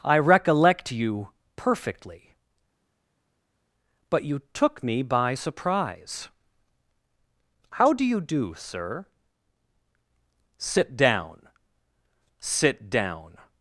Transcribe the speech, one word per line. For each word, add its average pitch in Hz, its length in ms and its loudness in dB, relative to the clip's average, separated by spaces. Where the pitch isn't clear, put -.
I 147 140 4
recollect 165 720 4
you 110 380 -4
perfectly, - 760 -6
but 160 160 0
you 147 160 -6
took - 280 0
me 120 200 -2
by 123 320 0
surprise. 139 960 -6
How 269 200 4
do 269 120 0
you 240 160 0
do, 139 360 -2
sir? 98 520 -10
Sit - 380 -2
down 104 520 0
sit - 460 0
down." 87 480 -4